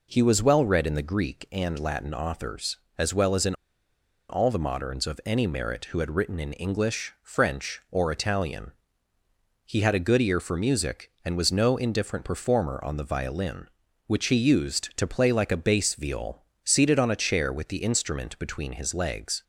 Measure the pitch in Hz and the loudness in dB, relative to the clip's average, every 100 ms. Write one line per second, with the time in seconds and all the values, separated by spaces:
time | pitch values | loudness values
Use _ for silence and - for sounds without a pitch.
0 | _ 123 120 104 120 147 120 90 78 76 | _ 4 4 6 6 6 6 4 2 -2
1 | 71 101 85 - - 95 90 76 76 73 | 0 -2 -2 -6 -10 -4 -2 -2 -2 -4
2 | 71 67 82 82 58 - - - _ - | -6 -4 -4 -4 -8 -6 -8 -8 _ -4
3 | 82 92 95 95 95 92 _ _ _ _ | 0 2 2 2 0 -4 _ _ _ _
4 | _ _ - 90 120 107 71 65 67 67 | _ _ -8 0 2 2 -2 -2 -6 -4
5 | 78 71 - 117 107 69 58 62 - 85 | -6 -6 -2 0 0 0 -4 -6 -4 -4
6 | 78 78 101 87 73 71 90 98 107 - | -2 -2 -2 -4 -6 -6 -4 0 0 -2
7 | - _ - - 113 69 - - _ 92 | -10 _ -8 0 0 0 -10 -12 _ -2
8 | 85 76 107 98 85 98 - _ _ _ | 0 -2 -2 -2 -2 -6 -12 _ _ _
9 | _ _ _ _ _ _ - 107 107 101 | _ _ _ _ _ _ -4 2 2 2
10 | 87 123 113 87 - 82 117 127 87 - | 4 4 4 2 0 -2 0 0 -2 -6
11 | - _ 92 87 87 95 120 131 120 107 | -16 _ -4 0 0 2 2 2 0 -2
12 | 104 - - 110 - 120 80 67 67 73 | -2 -6 -6 -4 0 2 2 -4 -4 -6
13 | 73 69 65 78 92 50 - _ _ _ | -2 -4 -2 -4 -4 -6 -16 _ _ _
14 | - 104 - 123 127 117 71 - - - | -4 -2 2 2 4 4 2 -6 -6 -4
15 | 95 - 127 117 104 87 92 107 - - | -2 2 2 4 2 0 2 2 2 -4
16 | 73 60 57 - _ _ - - 139 139 | -6 -6 -8 -10 _ _ 0 4 6 6
17 | 123 104 - 92 69 67 80 92 107 120 | 4 2 2 2 2 -2 -4 -4 0 0
18 | - 71 60 - 78 - 69 62 65 85 | -2 -6 -6 -10 -10 -6 -8 -6 -6 -4
19 | 113 76 - - | -4 -4 -6 -8